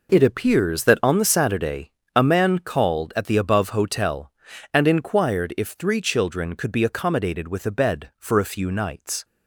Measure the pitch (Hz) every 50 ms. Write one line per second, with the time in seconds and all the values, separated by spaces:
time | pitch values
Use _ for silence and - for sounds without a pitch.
0 | _ _ 190 170 135 120 - - - 254 233 143 98 85 82 82 - - 113 -
1 | - 127 160 202 220 - - 175 151 117 101 87 82 76 71 69 69 _ _ _
2 | _ _ _ 120 127 139 165 180 185 185 185 180 _ - - 143 113 90 80 78
3 | 80 78 - 110 107 - 107 104 98 87 107 104 98 - - 107 104 101 - -
4 | 104 85 73 69 73 _ _ _ _ - - - - - - 147 147 156 160 165
5 | - - - 208 185 131 101 90 87 87 - - 104 - - _ 165 190 220 226
6 | 190 - - 127 95 87 76 90 85 85 85 - - 113 98 120 113 113 - -
7 | - 175 170 127 98 90 82 85 80 82 92 95 - 110 104 - 135 120 87 73
8 | - - _ _ - - 117 104 98 - - 104 92 90 92 104 107 85 73 -
9 | _ - - - - _ _ _ _